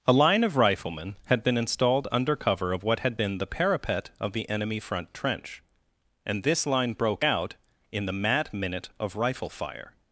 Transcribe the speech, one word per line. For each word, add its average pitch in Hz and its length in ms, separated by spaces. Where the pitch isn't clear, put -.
A 127 60
line 165 300
of 180 140
riflemen 95 580
had 120 160
been 123 160
installed 127 520
under 127 240
cover 95 380
of 90 80
what 110 200
had 120 180
been 98 200
the 98 80
parapet 165 600
of 104 140
the - 160
enemy 107 320
front 87 320
trench, - 500
and 104 180
this 156 240
line 127 280
broke 110 320
out 101 320
in 104 140
'the 95 80
mad 107 400
minute' 90 360
of 101 160
rifle 120 340
fire. - 460